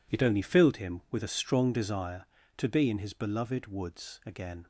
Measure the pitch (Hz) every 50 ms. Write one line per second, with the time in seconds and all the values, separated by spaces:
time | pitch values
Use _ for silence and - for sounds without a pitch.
0 | _ - - 107 131 120 104 101 95 - - 180 175 143 - - 101 90 90 90
1 | _ _ - 110 - - - - - - 139 127 127 127 117 117 107 101 107 98
2 | 92 87 87 95 - _ _ _ _ _ _ - - 131 - 156 147 120 107 101
3 | 98 104 - _ 120 104 104 113 120 110 131 127 - 110 98 98 92 87 - -
4 | - - - - _ 110 92 - 92 90 87 85 85